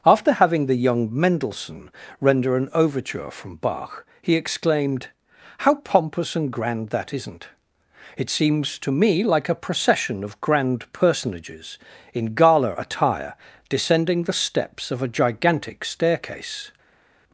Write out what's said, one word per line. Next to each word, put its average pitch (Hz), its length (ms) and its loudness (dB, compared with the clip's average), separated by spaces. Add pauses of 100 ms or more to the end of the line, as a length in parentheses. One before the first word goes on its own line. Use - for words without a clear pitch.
After 214 300 6
having 165 320 4
the 131 100 2
young 120 360 2
Mendelssohn 123 800 -2 (280)
render 131 380 4
an 135 160 -2
overture 139 560 -2
from 90 280 -14
Bach, - 460 -6 (180)
he 170 140 0
exclaimed, 147 760 -2 (500)
"How 294 160 4
pompous 175 600 -2
and 151 160 -2
grand 113 380 -4
that 107 240 -4
isn't! 101 360 -10 (680)
It 127 120 -4
seems 151 500 0
to - 120 -4
me 180 320 2
like 170 240 0
a 175 60 0
procession 160 720 -2
of 104 180 -10
grand 131 500 0
personages, 90 840 -2 (380)
in 113 180 -4
gala 147 440 4
attire, 90 580 -4 (320)
descending 165 560 0
the 180 80 -2
steps - 580 -4
of 127 120 -4
a 135 60 -2
gigantic 135 760 0
staircase." - 880 -4 (640)